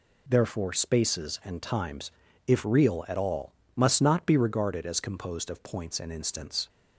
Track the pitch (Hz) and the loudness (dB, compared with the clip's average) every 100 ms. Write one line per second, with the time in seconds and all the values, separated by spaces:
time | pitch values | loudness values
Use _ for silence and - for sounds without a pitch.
0 | _ _ - 123 113 113 95 - - 123 | _ _ 2 2 2 -2 -4 -2 2 2
1 | 110 - 76 - - 85 - 117 85 69 | 2 -2 -6 -10 -10 -10 -4 -4 -4 -8
2 | - _ _ _ - 127 110 127 135 85 | -14 _ _ _ 2 2 4 6 6 2
3 | 85 92 95 78 - _ _ - 131 - | -4 -4 -2 -2 -6 _ _ 2 2 4
4 | 139 170 - 151 117 110 104 90 82 85 | 4 4 4 4 4 0 -2 -4 -6 -6
5 | - 92 90 85 - 85 - 98 82 - | -6 -8 -8 -8 -8 -10 -10 -10 -8 -8
6 | 82 80 78 - 67 - - _ _ | -8 -6 -6 -8 -8 -8 -8 _ _